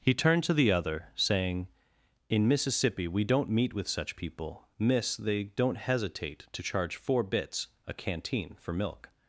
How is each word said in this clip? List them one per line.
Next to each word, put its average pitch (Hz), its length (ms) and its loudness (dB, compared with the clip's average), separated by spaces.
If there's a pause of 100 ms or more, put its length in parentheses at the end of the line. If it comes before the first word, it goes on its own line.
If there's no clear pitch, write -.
He 127 140 4
turned 165 300 4
to 175 100 2
the 135 160 6
other, 80 440 0
saying, 92 520 0 (600)
"In 107 200 4
Mississippi 123 600 0
we 95 160 0
don't 120 280 2
meet 120 200 2
with 101 160 -4
such - 300 -6
people! 80 500 -8 (120)
Miss, 117 400 0
they 104 260 -2
don't 123 320 0
hesitate 104 800 -4
to - 100 -10
charge 90 320 -2
four 127 260 0
bits 98 460 -4 (180)
a - 60 -8
canteen 85 680 -4
for - 140 -8
milk. 87 380 -4 (180)